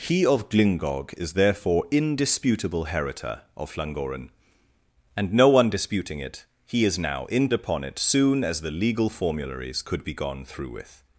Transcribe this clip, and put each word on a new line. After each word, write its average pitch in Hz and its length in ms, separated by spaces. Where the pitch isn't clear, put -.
He 180 180
of 127 240
Glyngog 80 640
is 82 180
therefore 95 580
indisputable 131 920
heritor 71 560
of 76 220
Llangorren; 67 540
and 101 160
no 123 160
one 127 220
disputing 95 500
it, - 260
he 117 200
is 90 120
now 71 300
in 131 260
upon 82 300
it 67 140
soon 139 460
as 82 180
the 80 80
legal 110 400
formularies 67 720
could - 220
be 78 100
gone 67 320
through 69 240
with. 53 320